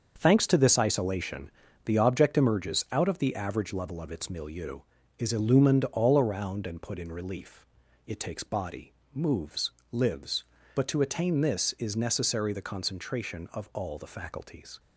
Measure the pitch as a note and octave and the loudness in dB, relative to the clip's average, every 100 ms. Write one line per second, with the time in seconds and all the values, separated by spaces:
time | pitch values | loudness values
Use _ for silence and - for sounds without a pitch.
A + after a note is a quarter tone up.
0 | _ - - G#3+ - D#3+ C3 - A2 - | _ 0 4 6 6 6 6 6 2 0
1 | F#2 F#2+ - C#2+ C#2+ _ _ _ - G#2+ | -2 -2 -4 -10 -12 _ _ _ 0 4
2 | A2+ B2+ D3 - B2+ G#2 F2+ D#2+ - C3 | 4 6 4 6 4 2 -2 -4 -2 0
3 | F3+ E3+ C3 A2 G2+ G#2+ F#2+ F#2+ F2+ E2+ | 0 0 -2 -2 -2 -2 -2 -4 -6 -8
4 | D#2 E2 - F2 D2+ E2 D2+ C2+ _ _ | -8 -10 -8 -8 -8 -8 -8 -10 _ _
5 | _ _ A#2 A#2 G#2+ C3 C#3 C3+ C3 - | _ _ -2 0 6 8 8 6 2 2
6 | A#2 C#3+ A#2 G2 G2 G2+ F#2+ E2+ - F2+ | 4 4 2 -2 -4 -4 -6 -10 -10 -10
7 | E2+ E2 F#2 F2 - - _ _ _ _ | -8 -8 -8 -8 -12 -20 _ _ _ _
8 | - - - D#2+ - G#2 F2+ C2 - _ | -12 -8 -8 -10 -6 -4 -4 -10 -16 _
9 | _ C#3 E3 A2+ D2+ - - _ _ A#2 | _ -4 0 0 -2 -6 -6 _ _ -2
10 | B2 D2 - - - _ _ - C3 D3+ | 0 -2 -8 -8 -8 _ _ -4 -2 0
11 | C#3 - F3+ D3+ D3+ F2+ - - A2+ G#2+ | 0 0 0 2 2 0 -4 -4 -4 -2
12 | A#2 - A#2+ A#2 G#2+ G2+ - G2 - F#2+ | -2 0 -2 0 -2 -4 -6 -8 -6 -8
13 | - B2+ G#2 F2 E2+ A2 G2+ - F2 D2+ | -6 -6 -6 -10 -8 -10 -8 -8 -6 -8
14 | D#2 - E2+ - - - - - _ | -10 -12 -10 -12 -14 -18 -18 -20 _